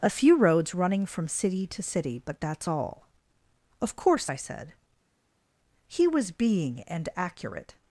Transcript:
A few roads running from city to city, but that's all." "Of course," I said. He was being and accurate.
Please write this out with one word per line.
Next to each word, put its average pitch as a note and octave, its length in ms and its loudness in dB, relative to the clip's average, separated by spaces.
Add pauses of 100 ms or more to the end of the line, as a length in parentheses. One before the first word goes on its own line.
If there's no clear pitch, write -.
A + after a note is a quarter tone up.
A B3 60 2
few D#4 260 6
roads E3 400 4
running F#3 320 0
from E3 220 -6
city F#3+ 380 -2
to - 160 -10
city, C3+ 420 -4
but - 160 -10
that's D#3 300 -6
all." - 400 -4 (720)
"Of - 140 -6
course," - 340 2
I C3+ 80 -6
said. - 380 -12 (1120)
He F4 200 2
was C#4+ 240 0
being E3 560 0
and E3 280 -6
accurate. - 600 -8 (160)